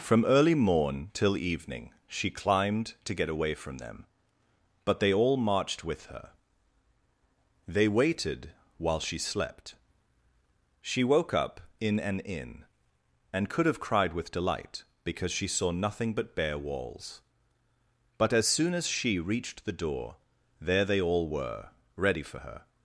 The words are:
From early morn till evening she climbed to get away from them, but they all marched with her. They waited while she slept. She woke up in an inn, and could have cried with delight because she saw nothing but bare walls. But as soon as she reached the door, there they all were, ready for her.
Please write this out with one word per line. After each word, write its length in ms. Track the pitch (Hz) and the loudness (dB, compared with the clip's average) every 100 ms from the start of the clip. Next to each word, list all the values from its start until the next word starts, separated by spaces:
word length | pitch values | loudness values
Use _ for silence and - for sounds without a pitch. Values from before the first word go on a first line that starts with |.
From 240 | - 113 | 4 4
early 300 | 113 139 160 | 6 6 6
morn 540 | 156 104 82 71 69 85 | 4 4 4 2 -2 -8
till 240 | - 101 98 | 0 2 2
evening 540 | 90 82 - 58 58 _ _ | -2 -4 -6 -10 -12 _ _
she 220 | - 98 | -6 -6
climbed 680 | - 107 98 101 107 110 - | -2 2 4 4 0 -4 -10
to 80 | - | -8
get 160 | 92 80 | -2 -2
away 240 | 78 78 | 0 -2
from 240 | 73 73 65 | -2 -8 -10
them, 300 | 60 53 - _ _ _ _ _ _ _ | -12 -14 -20 _ _ _ _ _ _ _
but 160 | - 98 | -2 2
they 140 | 101 | 4
all 240 | 98 123 135 | 4 4 4
marched 480 | 107 98 - - | 2 2 0 -6
with 220 | 82 73 - | -6 -6 -8
her. 240 | 65 - _ _ _ _ _ _ _ _ _ _ _ _ _ | -16 -16 _ _ _ _ _ _ _ _ _ _ _ _ _
They 220 | - 90 107 | -2 2 4
waited 640 | 104 151 160 - 62 71 - _ _ | 4 2 0 -4 -6 -10 -20 _ _
while 220 | 80 80 | -2 0
she 200 | - 82 | -2 -4
slept. 560 | - 104 85 - - - _ _ _ _ _ _ _ _ _ _ | -4 -4 -4 -6 -20 -20 _ _ _ _ _ _ _ _ _ _
She 240 | - 127 | -4 0
woke 280 | 127 147 170 | 4 4 4
up 280 | 85 67 - - _ | 0 0 -8 -20 _
in 180 | 110 104 | 0 0
an 200 | 101 95 | 0 -4
inn, 440 | - 85 60 - - _ _ _ _ _ _ | -6 -8 -8 -14 -20 _ _ _ _ _ _
and 180 | 95 101 | -4 -2
could 180 | - 165 | 2 0
have 200 | - - | 0 0
cried 260 | 107 92 | 2 2
with 180 | 82 - | -2 -6
delight 520 | 87 90 82 - - - _ | -2 -2 -2 -8 -16 -16 _
because 260 | - 80 90 | -8 -4 -4
she 160 | - 98 | -4 -4
saw 240 | - 92 | -2 -2
nothing 420 | 87 104 - 117 | 0 -4 -2 -4
but 220 | 107 - | -4 -4
bare 220 | - 78 73 | -2 -2 -2
walls. 640 | 71 67 62 - - - _ _ _ _ _ _ _ _ _ _ | -6 -6 -8 -12 -16 -18 _ _ _ _ _ _ _ _ _ _
But 160 | 110 | 4
as 140 | 117 110 | 4 4
soon 260 | - 165 | 2 0
as 140 | 175 165 | 0 -2
she 320 | - 127 92 | -2 0 0
reached 440 | 82 117 - - | 0 -4 -4 -8
the 140 | - 85 | -8 -4
door, 400 | 80 67 58 - _ _ _ _ | -4 -4 -8 -14 _ _ _ _
there 240 | 78 95 | 0 2
they 160 | 101 101 | 4 2
all 300 | 85 87 82 | 4 2 0
were, 400 | 73 62 50 - _ _ - | -2 -4 -8 -12 _ _ 0
ready 260 | 98 80 | 0 0
for 160 | 73 - | -6 -12
her. 300 | 65 55 _ _ | -14 -16 _ _